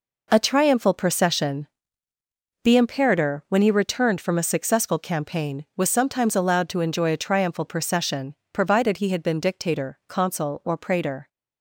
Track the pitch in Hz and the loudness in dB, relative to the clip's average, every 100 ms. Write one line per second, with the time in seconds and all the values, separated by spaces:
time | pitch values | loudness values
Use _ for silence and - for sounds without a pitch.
0 | _ _ _ 220 - 277 294 254 202 180 | _ _ _ 2 4 2 4 4 2 0
1 | 180 - 175 - 147 139 151 _ _ _ | -2 2 0 0 -2 -4 -10 _ _ _
2 | _ _ _ _ _ _ 233 240 240 - | _ _ _ _ _ _ 4 4 4 2
3 | 269 175 147 143 _ 190 214 208 196 - | 2 2 0 -2 _ 4 4 4 0 0
4 | 247 185 - 170 165 165 - 226 - 160 | 0 0 0 -2 0 -2 0 0 0 -4
5 | - 165 151 170 147 135 - - 185 240 | -2 -6 -4 -4 -4 -8 -10 -4 0 0
6 | 269 262 226 208 180 180 180 180 165 160 | -2 0 0 0 0 0 0 -2 -2 -2
7 | 165 156 - 196 185 - 156 165 - 175 | -2 -2 -2 0 0 -4 -6 -6 -4 -4
8 | - 143 135 - _ - 185 208 233 185 | -2 -6 -8 -14 _ -4 0 2 0 -2
9 | 196 180 165 160 185 - 185 151 135 - | -2 -2 -2 -2 -2 -4 -4 -4 -6 -12
10 | _ - 185 - 151 143 - 165 - 180 | _ -4 -2 -2 -6 -4 -6 -6 -2 -2
11 | 156 135 - _ _ _ | -2 -8 -14 _ _ _